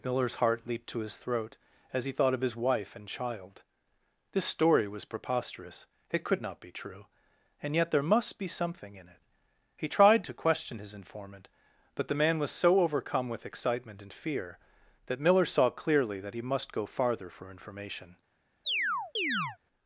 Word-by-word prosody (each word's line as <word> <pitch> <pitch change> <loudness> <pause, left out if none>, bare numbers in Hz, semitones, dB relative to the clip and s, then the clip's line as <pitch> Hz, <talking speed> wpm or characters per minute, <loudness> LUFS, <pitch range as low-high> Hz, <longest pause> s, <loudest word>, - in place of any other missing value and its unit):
Miller's 125 -1 0
heart 115 -1 +1
leaped 120 0 -5
to 120 - -4
his 110 -2 -4
throat, 115 -3 -4 0.4
as 130 0 -1
he 135 - -2
thought 130 0 +2
of 130 - -2
his 125 -3 -1
wife 120 -4 -1
and 105 - -15
child. 100 -4 -7 0.7
This 195 -2 +2
story 160 -9 +4
was 105 0 -9
preposterous; 125 +2 -5 0.2
it - - -1
could - - 0
not - - -8
be - - -17
true, - - -11 0.6
and 145 +1 -3
yet 165 0 +2
there 140 - +3
must 215 +9 +2
be 195 - -4
something 170 - -4
in 90 -2 -18
it. 90 - -26 0.6
He 155 - -4
tried 205 +6 +8
to - - -6
question 160 -7 0
his 105 0 -10
informant, 100 -1 -15 0.5
but - - -3
the 145 - -1
man 155 +2 +3
was 145 -2 +1
so 180 +2 +6
overcome 145 -6 0
with 115 - -7
excitement 120 -4 -3
and 100 -1 -15
fear - - -6 0.5
that 125 +1 -4
Miller 180 +4 +5
saw 125 - +5
clearly 130 -9 +1
that 100 +1 -10
he 115 - -6
must 135 +3 -3
go 105 - -2
farther 115 -5 -2
for 95 +3 -16
information. 100 -2 -11
125 Hz, 175 wpm, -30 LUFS, 105-150 Hz, 0.7 s, tried